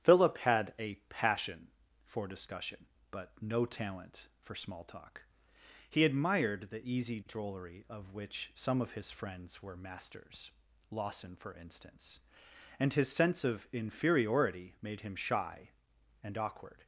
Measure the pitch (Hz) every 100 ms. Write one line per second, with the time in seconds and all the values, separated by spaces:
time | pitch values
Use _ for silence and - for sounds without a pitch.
0 | - 180 175 - 123 110 98 - 110 98
1 | _ - 113 104 - 82 82 _ _ _
2 | - 117 98 92 - 90 - - - _
3 | _ 101 90 - 107 117 120 - 104 92
4 | 92 - - _ - 110 - 87 87 85
5 | 78 - - _ _ _ - - - 156
6 | 156 135 165 196 113 104 95 110 123 123
7 | 117 110 98 110 104 95 90 90 - 110
8 | 92 101 101 - - - - 127 117 110
9 | - - 101 92 90 - 98 90 95 90
10 | - - - - - _ _ _ _ 107
11 | 101 - 92 90 104 90 82 - - -
12 | - - _ - - - - - 147 147
13 | 135 - 170 170 131 107 - 120 110 -
14 | 156 165 107 127 117 90 92 - 104 107
15 | 107 92 - 113 85 85 - _ _ _
16 | _ _ 104 110 107 - 95 -